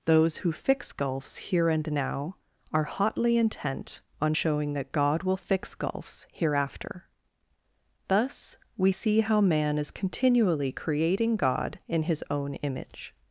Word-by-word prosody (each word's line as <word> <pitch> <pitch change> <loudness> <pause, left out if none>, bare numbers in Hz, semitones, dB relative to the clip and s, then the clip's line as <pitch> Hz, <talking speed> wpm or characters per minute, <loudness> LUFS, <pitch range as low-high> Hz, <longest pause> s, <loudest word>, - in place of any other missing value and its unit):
Those 160 0 +5
who 175 - 0
fix 270 - 0
gulfs 135 -1 -3
here 170 -2 +1
and 155 -1 0
now 145 +4 -3 0.4
are 155 0 +2
hotly 225 +7 +1
intent 215 -12 -2 0.2
on 155 +1 +2
showing 150 -2 0
that 135 -1 -5
God 150 +4 +1
will 185 0 +1
fix 190 0 -1
gulfs - - -5
hereafter; 150 +3 -2 1.0
thus 220 +8 +1 0.2
we 190 0 +4
see 210 +3 +3
how 215 -1 +3
man 155 -6 +3
is 150 - -2
continually 190 - +2
creating 170 - 0
God 135 -10 -1
in 165 -1 +1
his 160 -1 -1
own 140 -1 -3
image. 135 -3 -7
160 Hz, 140 wpm, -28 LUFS, 145-195 Hz, 1.0 s, Those